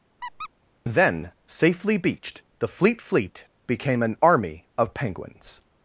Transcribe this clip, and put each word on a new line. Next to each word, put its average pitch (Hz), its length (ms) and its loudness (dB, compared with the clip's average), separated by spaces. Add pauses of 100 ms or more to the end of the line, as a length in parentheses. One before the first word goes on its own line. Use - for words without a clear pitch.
(880)
Then, 104 440 0 (160)
safely 180 480 2
beached, - 460 -4 (160)
the 117 80 -2
fleet 226 340 0
fleet - 460 -4 (180)
became 120 380 -2
an 110 180 -2
army 110 560 2
of 117 160 0
penguins. - 680 -10 (220)